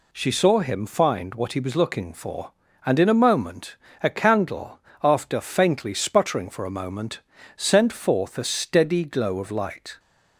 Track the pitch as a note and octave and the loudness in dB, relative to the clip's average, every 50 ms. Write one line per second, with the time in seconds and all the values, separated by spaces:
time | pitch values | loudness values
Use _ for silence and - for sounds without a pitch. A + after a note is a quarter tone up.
0 | _ _ _ - - C#3 B2 - - F#3+ A3 A3+ E3 C3 A2 F#2+ G#2+ - - - | _ _ _ -4 -4 -2 0 4 4 4 4 4 0 -2 -4 -6 -6 -6 0 2
1 | E3+ D3+ A#2+ F#2 F2 F#2 F#2+ A2+ A#2+ A2+ - C#3+ B2 C3 B2 D#3+ E3+ - - A2+ | 2 2 2 -2 -6 -10 -6 -6 -6 -4 -4 -4 -4 -2 0 0 0 0 -2 -8
2 | F#2 E2+ - - - G#2 E2 F2 F2 - _ _ _ _ _ _ - C3 C3 C#3+ | -8 -8 -12 -12 -10 -10 -8 -8 -10 -12 _ _ _ _ _ _ -2 0 4 4
3 | F3 G#3 A3+ A3+ B3 B3 G#3+ C#3+ F#2+ F2 F2+ E2+ - - - _ _ - - _ | 4 4 6 4 6 4 4 2 0 -6 -10 -14 -16 -18 -20 _ _ -20 -12 _
4 | - D#3 - - - G#3+ A3+ G#3+ F#3 - - - - - - _ _ _ - _ | -4 -4 -2 2 4 4 4 4 2 -2 -4 -10 -10 -14 -16 _ _ _ -10 _
5 | - D3 D3+ B2+ - _ C3+ A2+ - - - - F#3+ F3+ D3+ - - G#2+ G2 - | 4 4 4 4 0 _ -4 -4 -4 -2 2 2 2 2 2 -2 -4 -6 -4 -4
6 | - - - G#3 F#3 - - A#2+ F2+ F#2+ - - G2+ F#2 F#2+ F#2+ F#2 F2+ F#2+ G#2 | -6 2 2 2 2 2 -4 -6 -6 -6 -8 -8 -8 -6 -6 -6 -6 -6 -8 -8
7 | A2 A#2 - - _ _ _ - - - - - - - - G3+ A3+ A#3 - - | -8 -10 -10 -14 _ _ _ -20 -20 -20 -12 -6 0 4 4 6 4 4 -2 -2
8 | - - C3 F#2+ F#2+ - - - A#2 - - - - _ - E3+ D#3+ D3+ F3 F3 | 0 0 0 0 -2 -4 -6 -8 -6 -6 -6 -6 -6 _ 2 2 2 4 0 -2
9 | E3+ C#3 - C3 A2+ G2+ F#2 F#2 G2 G2+ G#2+ G#2+ G2 F#2 - - _ - - _ | -2 -2 -4 -2 -2 -2 -2 -4 -6 -4 -4 -4 -4 -6 -8 -14 _ -20 -20 _
10 | _ _ _ _ _ _ _ | _ _ _ _ _ _ _